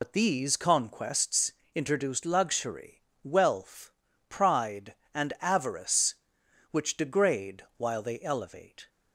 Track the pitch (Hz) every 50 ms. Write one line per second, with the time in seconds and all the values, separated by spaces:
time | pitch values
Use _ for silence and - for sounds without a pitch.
0 | 113 - - 208 226 220 147 127 135 139 - - - 175 170 143 117 107 - -
1 | 113 117 143 - - - - - - - _ _ _ _ _ 165 139 143 147 131
2 | 143 135 131 - - 165 170 185 190 151 - - - 127 87 69 - - - _
3 | _ _ _ _ - 139 147 190 185 156 110 95 92 - - - - - _ _
4 | _ _ _ _ _ _ - - 202 185 160 127 117 110 104 101 98 104 - _
5 | _ _ _ 151 143 143 - - - 175 190 185 139 123 95 82 92 - - -
6 | - - - _ _ _ _ _ _ _ _ _ _ _ - 160 147 - - -
7 | 156 139 135 196 202 190 139 101 98 98 95 95 - _ _ _ 117 117 117 110
8 | 104 120 117 131 - 160 143 123 98 90 - - 87 - _ - - _ _ _
9 | _ _